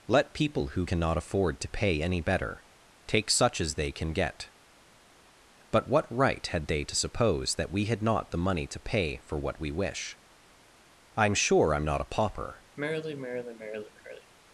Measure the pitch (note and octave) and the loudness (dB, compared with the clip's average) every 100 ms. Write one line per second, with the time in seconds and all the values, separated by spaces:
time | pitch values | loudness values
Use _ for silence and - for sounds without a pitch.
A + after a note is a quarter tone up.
0 | - B2 - - D3+ - C#2+ - F2 E2+ | 6 4 4 0 0 0 -2 -2 0 2
1 | E2 D#2+ - G2 F2+ C#2+ - - G2+ D#2 | 2 0 0 0 2 0 -8 0 2 2
2 | E2+ F2+ E2 F2+ B1 - - - - - | 2 0 0 0 -2 -8 -16 -20 -20 -20
3 | - A2 G#2+ - B2 - E2 C#2+ D2 - | -2 0 2 2 2 2 -2 -2 -4 -2
4 | D#2+ D#2+ D#2 - - - - - - - | -2 0 -2 -4 -18 -18 -20 -20 -20 -20
5 | - - - - - - - A2 - C#3 | -20 -20 -20 -20 -20 -20 0 0 4 0
6 | - A#2+ C3 - - F2 D2 D#2 C#2+ - | 2 2 2 0 -4 -4 0 -2 0 -4
7 | D#2 - A#2 D2 B1+ - E2 F#2+ G#2 A2 | -4 2 2 2 -2 -2 -2 0 0 0
8 | A2 G#2+ - E2 F#2 F2 C#2 - - A2 | 2 0 0 -2 0 0 -4 -8 -2 0
9 | D#2+ B1+ - D2+ C#2 - D2+ D2+ F2+ - | 0 -4 -6 -4 -4 -4 -4 -2 -2 -4
10 | - - - - - - - - - - | -10 -14 -20 -20 -20 -20 -20 -20 -20 -20
11 | - - G#2 G2+ - F#3+ F#2 D2+ D2+ C#2 | -8 2 2 4 4 6 6 4 2 0
12 | - - G#2 - - - - - D3 D#3+ | -2 0 -2 -2 -10 -12 -18 -10 -6 -6
13 | D#3 C#3+ B2+ B2 A#2+ A2+ A2 A2 G#2 - | -6 -8 -8 -8 -8 -12 -10 -10 -12 -18
14 | A#2 A#2 - - - | -18 -18 -20 -20 -20